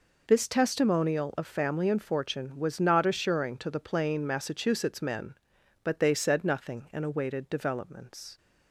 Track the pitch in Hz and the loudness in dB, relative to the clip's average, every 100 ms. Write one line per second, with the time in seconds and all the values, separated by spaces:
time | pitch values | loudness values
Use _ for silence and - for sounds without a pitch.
0 | _ _ - 226 - 262 254 - 247 170 | _ _ 4 4 4 2 2 4 4 4
1 | 160 156 143 - 160 - 143 156 185 214 | 2 0 -2 -6 -6 -2 0 2 2 0
2 | - 151 135 139 135 139 156 151 175 170 | 0 -2 -2 -6 -8 -4 -4 2 4 4
3 | 180 185 - 165 131 123 160 147 - 170 | 4 0 0 0 -2 -6 -6 -6 -4 -2
4 | 151 156 143 135 - 151 233 220 156 - | 0 -2 -2 -4 -4 -4 0 0 -2 -4
5 | 143 110 - - _ _ _ _ - 160 | -6 -4 -8 -16 _ _ _ _ -6 2
6 | 151 147 - 151 175 139 - 120 - 156 | 2 4 2 2 2 -2 -4 -10 -8 -6
7 | 151 147 135 135 139 151 143 127 - 151 | -4 -2 -2 -4 -4 -4 -2 -4 -8 -14
8 | 120 - - - _ _ _ | -16 -18 -18 -20 _ _ _